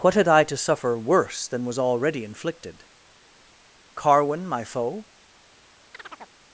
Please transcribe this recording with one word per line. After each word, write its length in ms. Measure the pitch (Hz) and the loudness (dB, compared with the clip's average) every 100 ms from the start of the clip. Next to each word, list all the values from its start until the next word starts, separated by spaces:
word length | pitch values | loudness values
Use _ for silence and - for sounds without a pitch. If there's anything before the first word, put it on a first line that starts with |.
What 140 | 180 | 4
had 120 | 196 175 | 4 6
I 160 | 156 | 6
to 120 | 151 139 | 4 -2
suffer 400 | - 147 123 117 | -2 0 0 -2
worse 500 | 110 180 113 - - | 2 2 2 -8 -8
than 160 | 123 | -6
was 140 | 123 120 | -4 -2
already 460 | 127 120 143 151 | 0 0 -2 -4
inflicted? 640 | 107 107 - - - - - _ _ _ _ _ _ _ _ _ _ | -10 -8 -8 -8 -16 -18 -20 _ _ _ _ _ _ _ _ _ _
Carwin 500 | - 151 143 147 156 | -4 4 4 4 -4
my 200 | 185 127 | -4 -6
foe? 420 | 110 131 120 196 214 _ _ _ _ _ _ _ _ - - 294 247 _ _ | -6 -4 -4 -6 -14 _ _ _ _ _ _ _ _ -20 -20 -20 -20 _ _